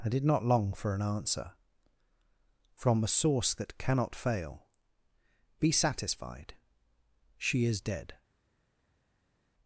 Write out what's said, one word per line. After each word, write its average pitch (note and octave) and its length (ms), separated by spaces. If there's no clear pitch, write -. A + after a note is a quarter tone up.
I A2+ 60
did C3+ 160
not D3 180
long A2+ 300
for G2+ 220
an G2 60
answer. - 540
"From A2 300
a A2 40
source - 460
that - 240
cannot C3 380
fail. F2 520
Be D#3+ 120
satisfied. - 840
She A#2+ 280
is A2+ 160
dead." - 360